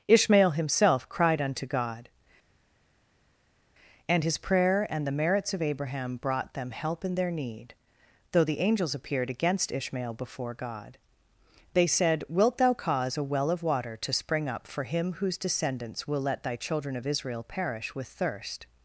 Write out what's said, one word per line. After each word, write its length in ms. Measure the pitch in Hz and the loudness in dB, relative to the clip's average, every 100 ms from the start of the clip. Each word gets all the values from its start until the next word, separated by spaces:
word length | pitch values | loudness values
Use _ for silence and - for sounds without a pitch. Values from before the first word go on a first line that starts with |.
| - | 8
Ishmael 440 | 220 - 202 190 | 6 8 6 6
himself 560 | 151 156 - 202 131 - | 2 0 4 6 6 0
cried 340 | - 170 160 | 2 2 4
unto 240 | 139 131 | 0 -4
God, 440 | 127 131 120 113 123 _ _ _ _ _ _ _ _ _ _ _ _ _ _ _ _ _ - _ - | -4 -2 -2 -6 -14 _ _ _ _ _ _ _ _ _ _ _ _ _ _ _ _ _ -20 _ 0
and 160 | 170 | 0
his 140 | 156 - | 2 -2
prayer 500 | - 190 185 196 208 | 2 4 4 2 0
and 160 | 156 143 | -2 -2
the 60 | |
merits 420 | 139 160 196 - | 0 2 0 -2
of 80 | 185 | -2
Abraham 540 | 151 143 139 135 127 123 | -2 -2 -4 -4 -6 -4
brought 380 | 135 131 - | -2 -2 -4
them 180 | - 127 | -6 -8
help 320 | 117 156 170 | -6 -4 -4
in 100 | 190 | -2
their 180 | 180 180 | -2 -2
need, 420 | 165 127 110 117 - _ _ _ _ _ | -2 -6 -8 -16 -20 _ _ _ _ _
though 120 | 175 | 2
the 160 | 156 151 | 2 2
angels 340 | 190 220 160 | 0 2 0
appeared 360 | 139 - 139 123 | -4 -4 -2 -2
against 420 | 127 170 190 - | 0 0 0 -2
Ishmael 420 | - - 131 120 | -4 -4 -6 -6
before 400 | 113 127 - 120 | -6 -10 -6 -8
God. 440 | 117 123 110 110 - _ _ _ _ _ _ _ | -6 -8 -8 -12 -20 _ _ _ _ _ _ _
They 120 | 180 170 | 2 4
said, 380 | - 170 160 - | 4 2 2 0
"Wilt 260 | 170 226 - | 2 2 4
Thou 160 | 254 | 2
cause 460 | 247 180 139 127 151 | 4 0 0 0 -2
a 60 | |
well 260 | 139 139 143 | -2 0 0
of 120 | 175 | 0
water 360 | 165 135 120 113 | 0 0 -2 -8
to 140 | - | -4
spring 340 | 127 - 156 147 | -4 -2 -2 -2
up 180 | 117 - | -6 -6
for 180 | - | -8
him 300 | 117 165 175 | -2 -2 -2
whose 220 | 170 196 - | -2 -4 -2
descendants 720 | 185 - 147 127 117 - - | -4 -2 -2 -2 -6 -8 -4
will 140 | 147 | -2
let 200 | 135 127 | 0 -2
Thy 140 | 135 120 | -4 -6
children 400 | - 156 139 127 | -4 -4 -2 -4
of 100 | 127 | -2
Israel 380 | 143 135 117 | -2 -4 -6
perish 500 | 117 - 170 110 - | -6 -4 -4 -4 -6
with 140 | 135 127 | -8 -10
thirst?" 580 | - 175 101 - - - _ | -4 -4 -4 -10 -12 -16 _